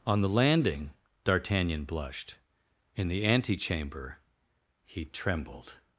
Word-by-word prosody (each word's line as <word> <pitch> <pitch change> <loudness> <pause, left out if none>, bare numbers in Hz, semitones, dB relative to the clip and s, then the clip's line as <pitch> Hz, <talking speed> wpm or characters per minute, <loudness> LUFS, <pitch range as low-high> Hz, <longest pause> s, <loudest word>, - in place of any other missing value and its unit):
On 105 -3 +3
the 100 - +2
landing 120 - +3 0.3
D'Artagnan 90 -4 +1
blushed; 70 -3 -8 0.6
in 95 - -2
the 95 +5 -1
antechamber 95 - 0 0.7
he - - -9
trembled. - - -5
95 Hz, 100 wpm, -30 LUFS, 80-105 Hz, 0.7 s, On